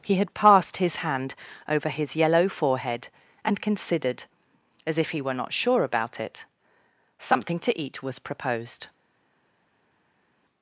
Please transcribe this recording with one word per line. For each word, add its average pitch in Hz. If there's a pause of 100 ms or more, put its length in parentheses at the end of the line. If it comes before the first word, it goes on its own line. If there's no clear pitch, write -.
He 196
had 190
passed 202
his 180
hand 135 (320)
over 151
his 143
yellow 165
forehead 127 (360)
and 202
considered, 165 (600)
as 156
if 160
he 156
were 131
not -
sure 240
about 113
it. - (760)
Something -
to -
eat 135
was 131
proposed. 120 (1700)